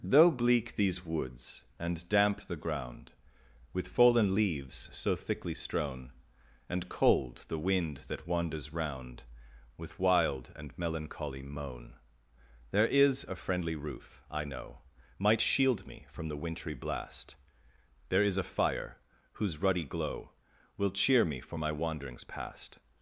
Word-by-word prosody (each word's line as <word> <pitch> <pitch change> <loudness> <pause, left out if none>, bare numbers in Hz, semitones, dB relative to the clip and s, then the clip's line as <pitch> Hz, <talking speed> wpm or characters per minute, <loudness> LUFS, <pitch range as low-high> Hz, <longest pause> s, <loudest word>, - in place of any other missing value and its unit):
Though 160 +5 +8
bleak 120 -3 +2
these 95 -3 +2
woods, 65 -6 -5
and 85 0 -4
damp 105 0 +3
the - - -3
ground - - -6 0.6
With 90 0 -3
fallen 115 0 +6
leaves 70 - +1
so - - +1
thickly - - -3
strown, 65 -3 -3 0.6
And 90 0 -3
cold 60 -2 +2
the 80 - -2
wind 85 -4 0
that 80 - -6
wanders 80 -3 -2
round 65 -7 -5 0.5
With 80 +3 -10
wild 85 -8 +2
and 75 -3 -10
melancholy 80 -5 -4
moan; 65 -4 -8 0.7
There 105 +2 +5
IS 140 0 +5
a - - -5
friendly 90 -3 -2
roof, 75 -2 -9
I 75 0 -2
know, 70 -1 -8 0.4
Might 105 +3 +4
shield 130 -7 +4
me - - -13
from 80 - -7
the 75 - -4
wintry 80 +2 -4
blast; - - -5 0.7
There 95 +2 +4
is 100 -2 +2
a 95 - +2
fire, - - -1 0.3
whose 90 -7 -3
ruddy 95 -3 +3
glow 70 - -4 0.5
Will 100 -1 +1
cheer 115 +5 +5
me 75 -6 -3
for 85 - -8
my 75 -1 -1
wanderings 75 -5 -4
past. - - -7
85 Hz, 140 wpm, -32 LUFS, 75-100 Hz, 0.7 s, Though